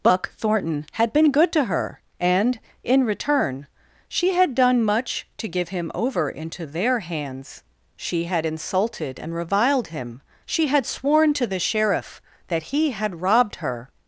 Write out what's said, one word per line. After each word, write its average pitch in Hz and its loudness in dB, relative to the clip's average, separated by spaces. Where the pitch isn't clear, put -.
Buck 185 4
Thornton 165 0
had 226 0
been 311 6
good 330 4
to 294 2
her 139 -2
and 190 2
in 269 4
return 202 0
she 359 0
had 349 2
done 247 4
much 214 -2
to - -8
give 175 -2
him 175 -4
over 202 0
into 160 -8
their 196 -2
hands, 147 -8
she 170 -4
had 170 0
insulted 160 -2
and 165 -8
reviled 202 0
him, 127 -8
she 320 0
had 277 2
sworn 302 2
to 262 0
the 190 -4
sheriff 208 -2
that 165 -2
he 302 0
had 196 -4
robbed 214 2
her. 127 -4